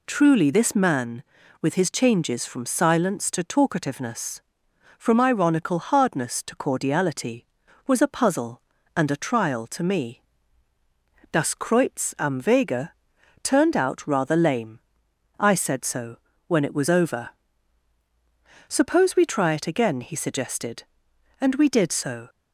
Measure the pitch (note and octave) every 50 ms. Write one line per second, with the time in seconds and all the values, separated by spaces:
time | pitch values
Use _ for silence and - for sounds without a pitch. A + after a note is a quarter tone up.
0 | _ - - - D4 D4 C#4 A3 D#3 C#3+ C3+ G#3 A#3 - - G#3 F#3+ F3+ D#3 C3
1 | B2 A#2 A#2 A#2+ - _ _ _ _ - _ _ - D#3+ - F3+ F#3 - - -
2 | C4 B3+ A3+ F3+ D3+ - A#2+ A#2+ - - - B2+ A#2+ - - - F3+ D#3+ E3 E3
3 | E3+ F#3+ G3+ E3 - - - - E3+ _ - C#4+ C#4+ A#3+ - F3 - C#3+ B2 -
4 | B2+ A2+ A2+ - - - - - _ _ _ _ _ _ _ _ _ _ _ _
5 | - - A3+ A#3 B3+ C4 B3+ G3+ F3 E3 D#3+ D#3+ - - F3+ E3 - - C#4+ C#4
6 | C4 A3+ - C#3 B2 A#2 - - - - - _ - D3+ C3 B2 B2+ C3+ C#3+ E3+
7 | F#3+ E3+ C#3 - - B2 A2+ A#2+ _ _ _ _ _ _ _ _ _ - C4 A3+
8 | D4+ C#4+ - - B3+ G#3 D#3+ - A#2+ A#2 A#2+ _ _ _ _ _ _ _ _ F3+
9 | D#3+ C#3 C#3+ - - - B3 A#3 G3 D#3 C3 A#2 A2+ - - - E3+ F3 G3+ F3
10 | B2+ A#2 A#2+ _ _ _ _ _ _ _ _ _ _ _ _ _ _ _ _ _
11 | _ _ _ _ _ _ - E3 C#3+ - - _ - - A3+ A#3+ C4+ - _ -
12 | - - - - D#3+ C#3+ C#3 B2+ B2+ G3+ A#3+ C4+ B3 E3+ B2+ B2 C#3+ - _ _
13 | _ _ _ _ _ _ _ _ _ - C4+ C#4 D#4 E4 D#4 F#3+ C3+ C3 - -
14 | - D3 C#3+ C3+ C3+ - D#3+ E3+ E3+ D#3 C3+ A#2 A2+ A2 A2 - _ _ _ _
15 | _ _ _ _ _ _ _ - G#3 G#3 G3 - - - C#3 B2 - - - C3+
16 | A#2 A#2 A#2 _ _ _ _ _ _ _ F3 D#3 C#3+ C#3+ - D3 C#3 E3 F3 F3+
17 | F3 - - A#2+ A#2+ - _ _ _ _ _ _ _ _ _ _ _ _ _ _
18 | _ _ _ _ _ _ _ _ _ _ - - _ _ - - D4 - - F4
19 | F#4+ F#4 - F#4 F4 - - - F#3 D#3+ D#3 D3 - F3 D#3+ - A#3+ G3+ C#3+ B2
20 | A#2 - D#3 - - C#3 - C#3 B2 - - - - A#2 A#2 - - _ _ _
21 | _ _ _ _ _ _ _ _ C4+ C4+ C4 C4 D4+ C#4 - A3+ F#3 D#3 - -
22 | - D3+ A#2+ A#2 A2+ - _ _ _ _